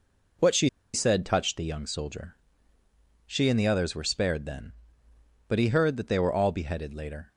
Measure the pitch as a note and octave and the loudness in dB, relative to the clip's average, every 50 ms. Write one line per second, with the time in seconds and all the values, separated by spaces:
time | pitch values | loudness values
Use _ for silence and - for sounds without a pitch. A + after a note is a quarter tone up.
0 | _ _ _ _ _ _ _ _ - F3 - - - C#3+ _ _ _ _ - - | _ _ _ _ _ _ _ _ 4 4 4 4 2 2 _ _ _ _ -8 0
1 | - B2 G#2 F#2 E2+ - G#2+ F#2 - - - - E2 D#2+ D#2 D2+ D2 - - E2 | 2 2 2 2 2 2 0 2 2 0 -4 -4 -4 -4 -4 -6 -6 -6 -6 -6
2 | D2+ D2 D2 C#2 - - - _ _ _ _ _ _ _ _ _ _ _ _ _ | -6 -6 -8 -10 -12 -14 -18 _ _ _ _ _ _ _ _ _ _ _ _ _
3 | _ _ _ _ _ _ - - C#3+ C3 B2 A2+ G#2 G#2+ G#2+ F#2+ F2 E2 - D#2+ | _ _ _ _ _ _ -2 0 2 2 4 4 4 4 4 2 2 0 -2 -6
4 | D2+ - - - G#2 F#2 D#2+ D#2 C#2+ D2 C#2 C2 A1+ - - - - - _ _ | -6 -6 -2 0 0 0 0 -2 -4 -8 -10 -10 -12 -14 -16 -20 -20 -20 _ _
5 | _ - - - - _ _ _ _ _ A2 G#2 A#2+ A2+ A#2+ D#3+ D#3+ D#3 C3+ A#2 | _ -20 -20 -20 -20 _ _ _ _ _ 0 2 2 2 2 2 2 2 0 -4
6 | G#2 - G#2 F#2+ F2+ F2+ - F#2+ G2+ G2+ E2+ F#2+ E2 D2+ F2 D#2 D#2 C#2+ D2 D#2 | -2 0 0 2 2 2 2 2 2 2 0 -2 -4 -4 -4 -6 -6 -8 -10 -10
7 | D#2 D2 D2 D2 - _ _ | -10 -8 -10 -12 -14 _ _